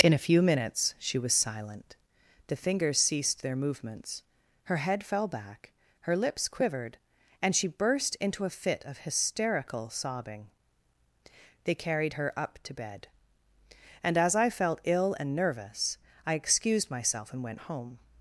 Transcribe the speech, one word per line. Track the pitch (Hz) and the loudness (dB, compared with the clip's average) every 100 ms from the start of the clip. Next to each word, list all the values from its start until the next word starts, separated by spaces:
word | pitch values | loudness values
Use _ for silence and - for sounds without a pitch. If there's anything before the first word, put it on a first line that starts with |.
In | 165 | 8
a | 147 - | 6 6
few | 170 | 6
minutes | 180 139 113 - - - | 6 4 0 -2 -2 -2
she | - 131 | -4 -2
was | 120 | 2
silent, | - 120 107 107 104 - - _ _ _ _ - | 2 2 -4 -10 -12 -18 -20 _ _ _ _ -8
the | |
fingers | 151 185 190 160 143 | -4 -2 0 2 2
ceased | - 147 139 - | 2 2 -2 -4
their | 135 | -4
movements, | 131 143 135 113 110 - - _ _ _ _ | -2 -2 -2 -8 -12 -12 -14 _ _ _ _
her | - 170 | -4 -2
head | 156 202 | 0 -2
fell | - 202 214 | -2 -2 -2
back, | 123 101 101 - _ _ _ | -6 -10 -18 -20 _ _ _
her | - 175 | 0 2
lips | 254 - - | 0 0 -4
quivered, | - 247 135 117 - _ _ _ _ | 0 0 0 -8 -14 _ _ _ _
and | 190 | 0
she | - 185 | 2 0
burst | - 214 277 - | 0 2 2 0
into | - 202 - | -2 -4 -2
a | 196 | -6
fit | - 185 - | -2 -2 -2
of | - 135 | -6 -10
hysterical | 170 - - - 220 180 127 120 110 | -4 -2 0 0 0 0 -4 -8 -6
sobbing. | - 143 127 110 107 104 _ _ _ _ _ _ _ - - - _ | -6 -6 -6 -10 -14 -16 _ _ _ _ _ _ _ -20 -20 -20 _
They | - | -4
carried | 170 170 156 156 | -4 -2 0 0
her | 147 143 - | -2 -4 -4
up | 151 - | -8 -8
to | - | -14
bed, | 135 110 101 - _ _ _ _ _ _ - - - | -10 -10 -12 -18 _ _ _ _ _ _ -20 -20 -4
and, | 175 170 | 2 4
as | 175 208 | 6 6
I | 233 | 2
felt | - 180 160 - | 4 0 2 2
ill | 175 190 - | 2 2 0
and | 143 143 | -2 0
nervous, | 185 117 101 - - - - - - | 0 0 -10 -4 -4 -4 -16 -10 -4
I | 160 | -2
excused | - - 226 220 - | 2 2 4 2 0
myself | 123 110 113 107 | -2 -2 -2 -6
and | 127 | -6
went | 120 110 | -6 -8
home. | - 151 120 123 - - | -8 -8 -8 -14 -20 -20